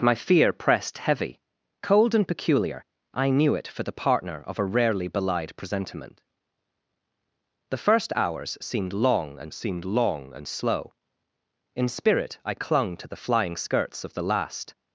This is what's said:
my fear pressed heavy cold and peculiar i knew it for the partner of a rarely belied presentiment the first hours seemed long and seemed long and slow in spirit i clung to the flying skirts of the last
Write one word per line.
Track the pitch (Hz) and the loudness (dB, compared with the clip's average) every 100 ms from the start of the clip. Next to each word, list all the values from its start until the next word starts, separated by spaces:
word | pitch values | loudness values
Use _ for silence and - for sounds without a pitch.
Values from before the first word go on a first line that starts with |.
my | 120 | 4
fear | 120 - 180 113 | 2 4 6 6
pressed | - - 113 - - | 4 2 2 0 -6
heavy | - 139 76 - _ _ _ _ | -2 0 -2 -6 _ _ _ _
cold | - 208 226 | 2 4 6
and | 220 196 | 2 0
peculiar | 165 - 135 90 65 - _ _ | -2 2 2 2 -4 -14 _ _
i | - 135 | -2 2
knew | 135 151 | 4 4
it | 92 - | 2 -2
for | - | -8
the | 107 | -8
partner | - 139 127 90 78 - | -2 0 0 0 -8 -6
of | 95 | -2
a | |
rarely | 98 113 117 98 90 | 0 2 2 0 -2
belied | 98 95 87 80 - | 0 0 0 -4 -10
presentiment | 95 98 95 82 - - _ _ _ _ _ _ _ _ _ _ _ _ _ _ _ | -4 -4 -4 -8 -12 -18 _ _ _ _ _ _ _ _ _ _ _ _ _ _ _
the | 127 | 0
first | - 220 - | 2 2 2
hours | - 92 78 71 - | -2 0 -2 -8 -10
seemed | - 117 92 | -4 -2 -2
long | 98 127 104 76 69 | 2 2 2 -2 -8
and | 76 | -12
seemed | - 110 90 | -6 -6 -4
long | 92 110 113 76 67 | -2 0 0 -2 -8
and | 64 73 | -14 -12
slow | - 120 92 - _ _ _ _ _ _ _ _ - | -4 -2 -2 -4 _ _ _ _ _ _ _ _ -2
in | 123 | -2
spirit | - 220 143 80 - - | 0 2 2 0 -8 -8
i | |
clung | 101 - 147 107 87 | -6 0 0 0 -4
to | - | -10
the | - | -10
flying | - 117 92 85 | 0 0 0 -4
skirts | - 123 92 - | -2 0 0 -6
of | 85 | -10
the | - | -4
last | 87 107 80 - - _ _ | -2 -2 -2 -10 -14 _ _